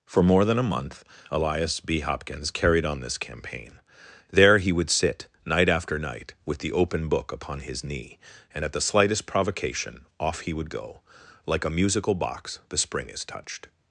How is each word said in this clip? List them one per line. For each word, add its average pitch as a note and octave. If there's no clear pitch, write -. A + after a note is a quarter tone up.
For -
more F#2
than A2+
a B2+
month C2+
Elias D#2
B. D#2+
Hopkins D2
carried E2
on D2
this B1
campaign. -
There G2
he F2+
would E2+
sit, -
night E2+
after D#2+
night, B1
with D2+
the -
open D#2+
book C2+
upon C#2+
his C2+
knee, C#2+
and D#2
at D2+
the D2
slightest G2+
provocation E2+
off D#2+
he E2+
would D#2
go, -
like D#2+
a F2
musical G2
box -
the D2+
spring B1+
is -
touched. -